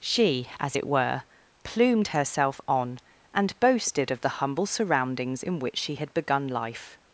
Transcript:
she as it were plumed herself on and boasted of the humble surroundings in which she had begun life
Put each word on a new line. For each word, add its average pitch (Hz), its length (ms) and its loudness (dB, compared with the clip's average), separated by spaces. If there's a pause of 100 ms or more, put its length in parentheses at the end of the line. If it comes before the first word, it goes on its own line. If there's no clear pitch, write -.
she 143 540 2
as - 200 -4
it - 120 -2
were 127 360 0 (420)
plumed 233 440 2
herself 139 600 0
on 123 300 0 (340)
and 196 260 0
boasted 240 520 2
of 127 100 -2
the - 160 0
humble 139 300 -2
surroundings 131 760 -2
in 180 180 -4
which - 180 -4
she - 180 -4
had 143 180 -8
begun 139 360 0
life 117 500 -8 (140)